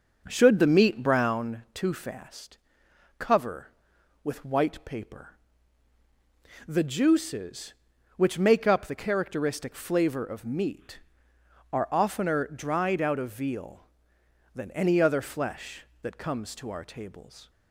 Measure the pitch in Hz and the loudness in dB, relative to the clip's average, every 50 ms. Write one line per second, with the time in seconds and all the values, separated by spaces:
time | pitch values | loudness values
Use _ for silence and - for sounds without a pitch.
0 | _ _ _ _ _ - - - 240 254 220 175 165 151 151 180 220 208 - 120 | _ _ _ _ _ -10 4 8 8 8 8 8 6 6 8 8 6 6 4 0
1 | 123 139 131 127 120 117 113 113 117 117 113 113 - _ _ - 196 190 165 - | 0 2 2 4 2 2 0 -2 -4 -6 -8 -10 -14 _ _ -4 -4 -4 -4 -4
2 | - 127 - - - - - - - - - _ _ _ _ _ _ _ _ _ | -8 -12 -12 -12 -16 -18 -20 -20 -20 -20 -20 _ _ _ _ _ _ _ _ _
3 | _ _ _ _ - - 240 196 123 113 85 67 - - _ _ _ _ _ _ | _ _ _ _ 2 2 2 2 2 -2 -10 -10 -16 -20 _ _ _ _ _ _
4 | _ _ _ _ _ 147 - - - 135 135 135 151 160 - - _ - 143 113 | _ _ _ _ _ -8 -8 -8 -10 -2 0 0 0 0 -2 -10 _ -10 -10 -10
5 | 104 _ - - - - _ _ _ _ _ _ _ _ _ _ _ _ _ _ | -10 _ -18 -20 -20 -20 _ _ _ _ _ _ _ _ _ _ _ _ _ _
6 | _ _ _ _ _ _ _ _ _ - - - - - 151 175 156 139 127 160 | _ _ _ _ _ _ _ _ _ -20 -20 -20 -14 -2 0 0 0 0 0 2
7 | 262 311 320 311 320 - - 107 95 87 - - - - - _ _ _ _ _ | 4 6 6 4 2 -4 -8 -8 -10 -10 -12 -14 -16 -16 -20 _ _ _ _ _
8 | _ _ _ - 185 180 - 160 185 208 226 220 - 208 196 180 - - 139 - | _ _ _ 2 2 2 2 2 6 6 6 6 6 2 2 2 0 -8 -10 -8
9 | - 214 202 196 175 - - 156 147 147 139 - - - - - - - 175 175 | -4 -2 -2 -2 -4 -4 -4 -2 -2 -2 -2 -4 -12 -12 -12 -14 -6 0 2 2
10 | 170 160 131 135 117 - 104 113 - 113 131 165 196 147 92 - - - - - | 2 2 0 -4 -6 -6 -8 -10 -8 -6 -4 -2 -2 -4 -4 -8 -18 -20 -20 -20
11 | - _ _ _ _ _ _ _ _ _ _ - _ _ - 131 120 - 151 165 | -20 _ _ _ _ _ _ _ _ _ _ -20 _ _ -4 -4 -2 0 0 0
12 | 202 208 - - 196 170 156 147 139 - 151 123 151 147 151 170 180 190 190 156 | 0 0 -2 -4 -2 -2 0 -2 -2 -6 -8 -10 -6 -4 -2 -2 0 -2 0 0
13 | 156 151 147 135 127 120 104 113 139 135 123 104 90 - - - _ _ _ _ | 0 -2 -2 -2 -4 -8 -8 -6 -6 -6 -6 -6 -10 -14 -18 -20 _ _ _ _
14 | _ _ _ _ _ _ _ _ _ _ _ 127 107 - - - 190 180 175 175 | _ _ _ _ _ _ _ _ _ _ _ -12 -12 -10 -6 -2 0 2 4 4
15 | 165 156 147 139 135 - - 147 143 110 - - - - - - - _ _ _ | 4 4 2 0 -4 -6 -6 -6 -6 -6 -6 -12 -16 -16 -16 -18 -20 _ _ _
16 | - 117 - - - 165 139 120 107 - - - - 117 98 87 85 - - 117 | -12 -12 -10 -8 -8 -6 -6 -6 -8 -10 -14 -12 -12 -10 -10 -10 -12 -12 -14 -14
17 | 107 98 92 90 - - - - - _ _ _ _ _ | -14 -14 -16 -20 -20 -20 -20 -20 -20 _ _ _ _ _